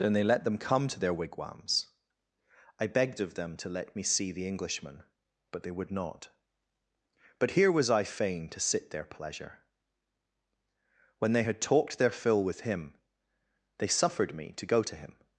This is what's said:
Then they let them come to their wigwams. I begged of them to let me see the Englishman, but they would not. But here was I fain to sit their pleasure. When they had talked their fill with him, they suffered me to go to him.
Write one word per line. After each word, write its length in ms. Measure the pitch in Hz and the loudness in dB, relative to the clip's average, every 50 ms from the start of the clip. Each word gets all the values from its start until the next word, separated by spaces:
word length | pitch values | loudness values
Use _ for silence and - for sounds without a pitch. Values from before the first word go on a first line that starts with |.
Then 120 | - 107 104 | 4 4 4
they 100 | 104 104 | 4 4
let 220 | 104 120 123 - | 4 4 4 2
them 120 | 113 107 | -2 -2
come 300 | 104 - - 131 131 139 | -2 0 2 2 2 2
to 120 | 135 - - | 0 -2 -2
their 140 | 92 90 87 | 0 0 0
wigwams. 760 | 82 85 82 - - 76 - 71 - - - - - - _ _ _ _ _ _ _ _ _ _ _ _ _ _ - - - _ _ | -2 -4 -6 -6 -10 -10 -10 -12 -14 -6 -2 -2 -2 -2 _ _ _ _ _ _ _ _ _ _ _ _ _ _ -20 -20 -20 _ _
I 80 | 110 | -4
begged 320 | 101 - 127 131 131 117 - | 0 2 2 2 2 0 -4
of 160 | 101 85 - | -4 -4 -4
them 200 | - 87 82 82 | -6 -6 -6 -8
to 120 | 90 - 92 | -8 -8 -6
let 260 | 87 90 - - _ | -6 -6 -6 -6 _
me 60 | 104 | -6
see 300 | 95 - - - 101 92 | -2 -2 0 0 -2 -4
the 160 | 87 90 92 | -4 -6 -4
Englishman, 560 | 95 95 90 87 82 - - - 73 69 71 - _ _ _ _ _ _ _ _ _ | -4 -4 -4 -4 -6 -6 -8 -8 -12 -16 -18 -20 _ _ _ _ _ _ _ _ _
but 100 | - 87 | -12 -10
they 80 | - 87 | -8 -6
would 220 | 87 90 92 - | -6 -6 -6 -4
not. 380 | 98 98 90 80 - - - - _ _ _ _ _ _ _ _ _ _ _ _ _ _ _ _ _ _ _ - _ | -4 -4 -4 -4 -6 -10 -18 -20 _ _ _ _ _ _ _ _ _ _ _ _ _ _ _ _ _ _ _ -20 _
But 140 | _ - 120 | _ -2 2
here 200 | - 175 196 196 | 4 4 4 6
was 200 | 175 156 131 113 | 6 4 4 4
I 120 | 117 107 101 | 4 2 2
fain 460 | - - - 110 98 90 85 82 80 | 0 -2 -2 -2 -2 -2 -4 -8 -10
to 100 | - 92 | -8 -4
sit 300 | - - - - - - | -2 -2 -2 -2 -4 -6
their 140 | - 78 78 | -10 -10 -10
pleasure. 560 | - - - 78 76 76 - 73 73 - _ _ _ _ _ _ _ _ _ _ _ _ _ _ _ _ _ _ _ _ _ _ _ _ _ _ _ _ _ _ _ _ _ | -10 -14 -12 -10 -10 -10 -10 -14 -14 -16 _ _ _ _ _ _ _ _ _ _ _ _ _ _ _ _ _ _ _ _ _ _ _ _ _ _ _ _ _ _ _ _ _
When 140 | 113 110 113 | 0 4 4
they 100 | 120 | 4
had 180 | 110 113 104 - | 2 2 0 -2
talked 380 | - - 131 151 - - - | 2 4 4 4 4 2 0
their 120 | - 131 120 | 2 2 2
fill 320 | - - - 117 110 104 | 2 2 2 4 4 4
with 200 | 95 92 87 - | 4 0 -2 -2
him, 340 | - 117 101 90 80 71 - _ _ _ _ _ _ _ _ _ _ _ _ _ _ _ _ | -2 -2 -2 -2 -4 -10 -16 _ _ _ _ _ _ _ _ _ _ _ _ _ _ _ _
they 120 | - - | -4 -2
suffered 460 | 98 - - - 175 - - 104 82 73 | 0 2 2 2 0 2 0 -2 -2 -2
me 200 | 78 76 - - | -12 -12 -12 -12
to 120 | - - | -12 -2
go 160 | 90 120 117 | 2 2 2
to 140 | 104 - - | 2 0 -8
him. 200 | 76 73 - - _ _ _ _ | -12 -14 -18 -18 _ _ _ _